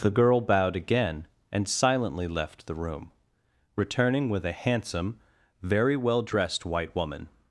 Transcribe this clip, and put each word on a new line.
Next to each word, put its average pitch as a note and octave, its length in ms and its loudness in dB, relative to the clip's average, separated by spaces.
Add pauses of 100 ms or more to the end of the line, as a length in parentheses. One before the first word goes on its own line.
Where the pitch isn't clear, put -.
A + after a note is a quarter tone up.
The G#2 80 4
girl A#2+ 320 4
bowed F#2+ 340 2
again F2 520 -2 (240)
and G2+ 180 -2
silently A2 580 0
left E2 380 -6
the - 80 -8
room, D#2+ 380 -6 (640)
returning B2 540 0
with G2+ 180 -2
a E2+ 40 -2
handsome, A2 680 -2 (420)
very G#2+ 340 2
well A#2+ 280 0
dressed G2+ 420 -2
white E2+ 300 -4
woman. D#2 340 -4 (200)